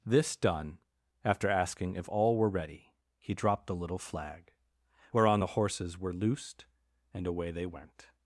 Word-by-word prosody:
This 150 +7 +4
done, 75 -2 -1 0.4
after - - +2
asking 90 +1 0
if 90 -1 -7
all 110 +2 +4
were 110 -1 +5
ready, 80 -7 -6 0.2
he - - -5
dropped 100 -1 +1
the 95 - -3
little 90 +1 -5
flag, 80 -1 -10 0.6
whereon 110 -3 +6
the 95 - +2
horses 95 -5 -1
were 90 0 -4
loosed 110 - -2 0.5
and 90 -1 -6
away 85 -1 -2
they 85 +1 -5
went. 90 -1 -14
90 Hz, 160 wpm, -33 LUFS, 85-105 Hz, 0.6 s, whereon